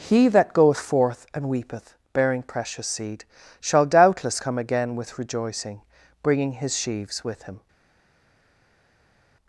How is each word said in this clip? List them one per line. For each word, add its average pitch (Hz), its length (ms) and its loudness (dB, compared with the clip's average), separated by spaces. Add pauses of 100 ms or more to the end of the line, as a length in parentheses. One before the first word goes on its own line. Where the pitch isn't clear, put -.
"He 247 280 4
that 202 240 4
goeth 151 260 6
forth 123 520 -2
and 143 160 -8
weepeth, 120 460 -8 (200)
bearing 131 280 0
precious - 460 -10
seed, 107 360 -10 (360)
shall 147 260 2
doubtless 165 540 4
come 127 200 -6
again 120 380 -4
with 117 240 -10
rejoicing, 113 640 -8 (400)
bringing 139 300 0
his 127 260 -8
sheaves 107 480 -8
with 110 200 -10
him." 98 180 -16 (1900)